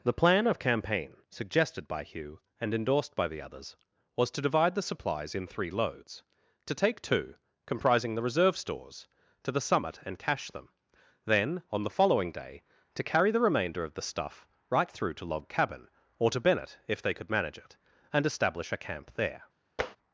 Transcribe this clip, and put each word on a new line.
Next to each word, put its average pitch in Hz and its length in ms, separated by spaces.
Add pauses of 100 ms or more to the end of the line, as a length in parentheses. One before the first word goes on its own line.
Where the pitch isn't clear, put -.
The 120 100
plan 185 340
of 185 100
campaign 107 600 (120)
suggested 117 580
by 76 160
Hugh 76 360 (200)
and 110 140
endorsed 127 400
by 87 140
the 78 120
others 69 380 (380)
was 123 160
to - 100
divide 156 320
the 196 80
supplies 76 540
in 95 100
three 90 240
loads; 92 540 (420)
to - 80
take 214 300
two, 80 320 (320)
comprising 120 480
the 113 80
reserve 156 340
stores, 67 500 (360)
to - 80
the 139 100
summit - 420
and 95 140
cache - 320
them; - 200 (560)
then, 110 360 (100)
on 104 120
the 104 120
following 123 360
day, 67 320 (320)
to - 80
carry 180 260
the 233 160
remainder 92 380
of 76 100
the - 80
stuff - 460 (240)
right - 180
through 90 240
to - 120
Log 78 220
Cabin, 73 400 (300)
or 113 140
to 127 80
Bennett 117 480
if 107 160
they 95 100
could 85 160
manage 95 300
it, - 180 (340)
and 147 140
establish 87 460
a 101 60
camp 76 400
there. - 260 (720)